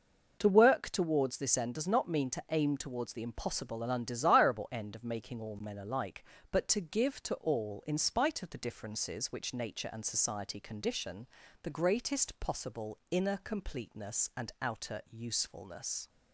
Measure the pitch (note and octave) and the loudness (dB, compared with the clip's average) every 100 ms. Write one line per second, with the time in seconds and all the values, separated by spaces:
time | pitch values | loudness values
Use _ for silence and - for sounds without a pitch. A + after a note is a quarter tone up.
0 | _ _ _ _ G#3 G3 A#3+ - - - | _ _ _ _ 8 12 10 8 0 0
1 | E3+ D#3 C3 - C3+ C3 A#2 C3+ D#3+ A3+ | 4 4 2 0 0 2 0 -2 2 2
2 | - D#3 C3 - - D#3+ D3 C#3+ C#3 B2 | 4 2 2 -2 -2 2 2 0 -2 -4
3 | A#2 - A#2 - F#3 - A#2+ A2+ A#2 B2 | -4 -4 -6 -4 -4 -4 -6 -4 -2 -2
4 | A#2 A#2 D3+ B3 E3 A2 - A#2+ G#2 G#2+ | -2 0 6 8 6 2 -4 -6 -6 -8
5 | A#2 A#2 - A#2+ A2 G#2 G#2 G2+ G2 C3 | -4 -4 -6 -8 -6 -8 -8 -8 -4 -4
6 | G2+ - - - - F#3+ - G#3 E3 G#3+ | -4 -8 -20 -20 -2 -2 0 -2 0 0
7 | C4+ - - - - C3 G#2+ G2+ - D3+ | 0 -2 -6 -2 0 0 0 -6 -4 0
8 | - - D4 - F3 - A#2+ - A2 A2 | 0 2 0 0 -10 -6 -6 -6 -8 -6
9 | - E2+ - A#2 - B2 A#2 - - A2 | -4 -4 -6 -6 -6 -4 -4 -4 -8 -6
10 | G#2+ - - G#2 G2+ G#2 - G#2+ D3+ - | -4 -2 -2 -2 -6 -10 -10 -4 -2 -2
11 | F#2+ F2+ B2 - - - E3 D3 F3 A#3 | -6 -10 -14 -20 -20 -10 -8 0 2 2
12 | - C#4+ - - - - B2+ A2+ G#2+ - | -2 -2 -2 -2 -4 -4 -6 -8 -8 -10
13 | _ F3+ F#3+ G3 - G#3+ - B2+ A2 G#2+ | _ 0 2 -2 -4 -6 -4 -6 -8 -8
14 | G2+ - - - A#2 - C3 A2+ - G#2+ | -6 -4 -4 -4 -8 -6 -6 -6 -8 -10
15 | - A2+ A#2+ - - - G2 E2+ - - | -10 -10 -4 -2 -4 -8 -12 -10 -8 -8
16 | - _ _ | -10 _ _